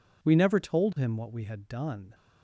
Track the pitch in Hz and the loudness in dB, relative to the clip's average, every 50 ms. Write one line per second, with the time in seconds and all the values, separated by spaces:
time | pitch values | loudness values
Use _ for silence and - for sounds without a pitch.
0 | _ _ _ _ _ 151 160 165 185 196 208 196 - - - 160 190 220 185 143 | _ _ _ _ _ 4 6 6 6 4 2 0 0 0 0 0 0 0 0 -2
1 | 131 117 113 110 117 113 113 117 107 101 110 101 101 _ 123 120 147 160 120 101 | -2 -2 -2 -4 -6 -8 -8 -10 -8 -8 -10 -12 -12 _ -8 -6 -6 -6 -6 -8
2 | 95 92 - _ _ _ _ _ | -12 -16 -20 _ _ _ _ _